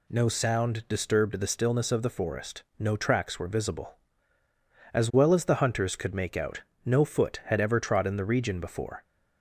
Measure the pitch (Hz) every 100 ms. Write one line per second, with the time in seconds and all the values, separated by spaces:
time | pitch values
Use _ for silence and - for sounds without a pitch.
0 | _ 113 117 - 113 113 120 113 - 107
1 | - 107 107 98 98 - 117 120 117 117
2 | 123 - 85 64 - - _ _ 107 107
3 | - 113 - - 90 110 104 78 - _
4 | _ _ _ _ _ _ _ _ - 120
5 | 113 120 151 180 - 143 135 113 95 -
6 | 95 95 92 - 71 - - _ 120 131
7 | 147 - 113 - - 107 107 117 - 101
8 | 98 101 98 123 120 90 85 - 60 -
9 | _ _ _ _